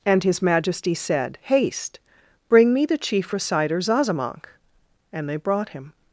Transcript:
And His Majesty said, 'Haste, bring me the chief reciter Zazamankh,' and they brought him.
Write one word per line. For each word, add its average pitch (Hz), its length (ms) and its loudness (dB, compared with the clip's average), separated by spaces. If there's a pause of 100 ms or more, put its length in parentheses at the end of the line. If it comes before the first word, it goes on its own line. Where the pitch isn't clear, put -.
And 190 180 4
His 185 180 0
Majesty 170 520 0
said, 143 480 -4
'Haste, - 580 -2 (500)
bring 233 240 8
me 277 120 2
the 311 120 0
chief 202 380 -4
reciter 165 460 -2
Zazamankh,' 196 720 -2 (640)
and 151 180 -6
they 147 60 -4
brought 196 340 -4
him. 143 240 -16 (180)